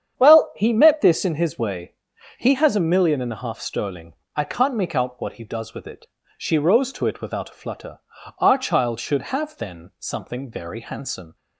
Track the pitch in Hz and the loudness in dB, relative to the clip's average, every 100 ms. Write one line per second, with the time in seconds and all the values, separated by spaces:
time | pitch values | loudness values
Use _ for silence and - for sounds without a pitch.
0 | _ _ 269 311 - - 233 220 311 - | _ _ 8 8 6 -2 0 6 4 6
1 | 185 160 185 151 165 - 110 92 85 _ | 2 4 -2 -2 -4 -2 -4 -4 -10 _
2 | _ _ - - 247 262 302 202 165 180 | _ _ -20 -2 0 2 2 2 2 2
3 | 175 143 123 110 120 110 - 123 104 87 | 2 0 -2 -4 -6 -6 -6 -4 -4 -8
4 | 82 - _ - 147 - 269 240 180 143 | -14 -20 _ -6 -6 0 0 0 -2 0
5 | 127 - 107 - 110 113 113 101 80 76 | -2 -4 -8 -8 -8 -6 -6 -10 -12 -16
6 | - _ _ _ - 156 151 226 262 - | -20 _ _ _ -2 0 4 2 2 -2
7 | 117 - 107 104 95 - 120 104 82 76 | -2 -2 -8 -8 -8 -10 -12 -10 -12 -16
8 | _ - - _ 185 269 - 156 123 117 | _ -20 -20 _ 0 2 0 0 0 -4
9 | - 143 - 277 311 - 101 87 82 _ | -4 -4 -2 -6 -6 -8 -10 -10 -16 _
10 | - 120 92 127 135 98 85 104 - 131 | -8 -8 -6 -10 -8 -10 -8 -10 -10 -10
11 | 135 - 82 - _ | -8 -12 -14 -20 _